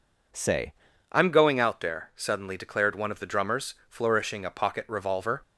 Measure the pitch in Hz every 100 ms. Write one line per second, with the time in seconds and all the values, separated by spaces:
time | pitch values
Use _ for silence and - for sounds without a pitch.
0 | _ _ _ - - 78 - _ _ _
1 | _ 143 180 156 151 131 117 - 85 80
2 | - - - 104 98 95 - 110 104 95
3 | 104 101 95 107 98 127 - - _ -
4 | 117 110 - 107 92 - 101 110 - 107
5 | 95 95 107 131 _